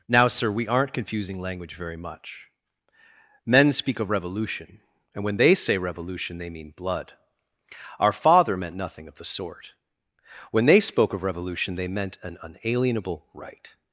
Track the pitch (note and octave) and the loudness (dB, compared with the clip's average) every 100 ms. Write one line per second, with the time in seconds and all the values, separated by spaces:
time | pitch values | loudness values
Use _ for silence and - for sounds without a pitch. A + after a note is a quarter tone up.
0 | - A#2+ B2 - A2+ G#2 G#2+ B2 C#3 - | 4 6 6 4 0 0 0 2 0 -4
1 | G#2+ A2 F#2+ F#2+ F#2 F2+ E2+ - F2 E2 | -4 -6 -4 -6 -8 -8 -12 -10 -8 -8
2 | E2+ D2 - - - _ _ _ _ _ | -10 -12 -16 -18 -20 _ _ _ _ _
3 | _ _ _ _ - B2+ C#3+ - - A2+ | _ _ _ _ 4 6 6 4 -2 -4
4 | G2 G2+ F2 G2+ A2 - - G#2 _ _ | -2 -2 -2 -4 -6 -8 -14 -20 _ _
5 | _ G2+ G2+ G2+ C#3 - - G2 F2+ E2 | _ -6 -4 4 4 4 2 -2 -2 -6
6 | E2+ F#2 - F2 F2 E2 D#2 D2+ F#2 F2 | -8 -8 -8 -10 -10 -12 -16 -8 -4 -4
7 | C#2 _ _ _ _ _ _ - - - | -6 _ _ _ _ _ _ -20 -20 0
8 | G#2 - D#3 F3 C#3 F#2 F2 F#2 F#2 - | 0 4 6 6 4 -2 -4 -6 -8 -10
9 | D#2 _ E2 - F2 - - _ _ _ | -20 _ -8 -6 -8 -12 -20 _ _ _
10 | _ _ _ - - A2 B2 G3+ - - | _ _ _ -20 -2 2 6 6 6 2
11 | A2 F#2+ F#2+ F2 F2+ F2 - F2+ F#2 G2+ | 2 0 -4 -4 -6 -6 -6 -4 -4 -4
12 | F#2+ - F2+ E2+ D#2+ - A2+ B2 B2+ A2+ | -6 -8 -14 -12 -16 -8 -4 0 0 0
13 | F#2+ E2 _ - - - - _ _ | -4 -8 _ -16 -16 -18 -20 _ _